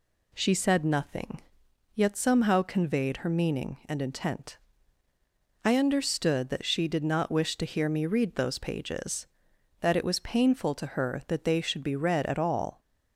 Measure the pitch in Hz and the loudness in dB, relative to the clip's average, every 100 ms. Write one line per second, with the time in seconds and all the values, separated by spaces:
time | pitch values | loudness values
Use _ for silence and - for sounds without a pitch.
0 | _ _ _ - - 185 - 180 156 147 | _ _ _ -2 0 2 4 4 4 0
1 | - - - - - _ _ _ _ - | -2 -8 -8 -12 -14 _ _ _ _ 0
2 | 202 - 262 254 220 185 185 196 170 143 | 0 2 2 4 6 4 2 0 2 0
3 | 135 135 175 170 170 139 - 135 - 147 | 0 -2 -2 2 2 0 -4 -10 -8 -4
4 | 135 - 165 - - - _ _ _ _ | -4 -4 -6 -6 -12 -20 _ _ _ _
5 | _ _ _ _ _ _ 214 254 277 277 | _ _ _ _ _ _ 2 4 4 2
6 | - - 170 135 127 143 - - 165 160 | 0 0 2 2 0 -4 -2 0 0 0
7 | 151 160 - 156 156 - 160 - 156 156 | 0 0 0 0 0 -2 -4 -2 0 0
8 | 160 226 214 - 127 135 - - - - | 0 0 0 0 -2 -2 -6 -8 -6 -8
9 | - - - _ _ _ _ _ 170 170 | -6 -8 -10 _ _ _ _ _ 0 0
10 | 180 180 - 233 254 254 156 143 143 - | 0 -4 -2 2 4 2 -2 -4 -6 -2
11 | 127 131 - 160 - 165 - 156 139 139 | -2 -4 -4 -2 0 0 0 -4 -4 -2
12 | 170 165 - 139 165 131 - - _ _ | 0 0 0 0 0 0 -2 -8 _ _
13 | _ | _